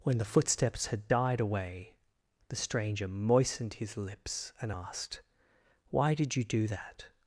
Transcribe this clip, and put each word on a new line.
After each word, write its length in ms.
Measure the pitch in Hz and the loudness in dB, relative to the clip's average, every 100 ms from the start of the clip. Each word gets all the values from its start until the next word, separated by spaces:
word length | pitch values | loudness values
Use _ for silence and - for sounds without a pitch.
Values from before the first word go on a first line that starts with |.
When 140 | - 120 | 2 0
the 80 | |
footsteps 600 | 107 156 - - 120 - - | 4 4 4 2 0 0 -4
had 220 | 107 107 | -4 2
died 340 | 123 127 123 | 2 4 2
away 540 | 107 101 92 90 90 _ _ _ _ _ _ | 0 0 -2 -10 -14 _ _ _ _ _ _
the 60 | |
stranger 520 | 127 - 123 107 104 98 | -6 -2 -2 0 -2 -4
moistened 680 | 98 104 123 131 - 113 | -2 6 6 6 -2 -8
his 220 | - 110 - | -6 -8 -6
lips 560 | 98 104 - - - - | -8 -8 -10 -8 -10 -8
and 100 | 113 | -8
asked, 520 | 92 90 - - - _ _ _ _ _ _ _ | -6 -8 -10 -10 -12 _ _ _ _ _ _ _
"Why 240 | 135 147 | 2 2
did 220 | 156 143 131 | 2 2 0
you 80 | |
do 240 | 113 113 107 | 0 0 0
that?" 400 | 101 - - - _ | -2 -8 -16 -20 _